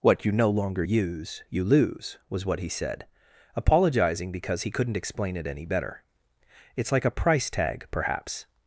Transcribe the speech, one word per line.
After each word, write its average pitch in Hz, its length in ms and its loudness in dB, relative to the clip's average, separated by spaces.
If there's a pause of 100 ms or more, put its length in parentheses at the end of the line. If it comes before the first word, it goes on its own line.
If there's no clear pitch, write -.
What 107 240 4
you 107 60 4
no 110 180 4
longer 98 340 0
use, 87 680 -2
you 90 140 -2
lose, - 540 2 (120)
was 95 160 -4
what 87 140 -2
he 87 80 -6
said, - 380 -6 (500)
apologizing 117 760 4
because 90 320 -4
he 110 80 -4
couldn't 120 260 -2
explain 92 400 -4
it 82 80 -6
any 73 220 -8
better. 85 380 -4 (720)
It's - 160 -2
like 135 120 2
a - 60 4
price - 400 2
tag, - 400 -2
perhaps. - 560 -4 (220)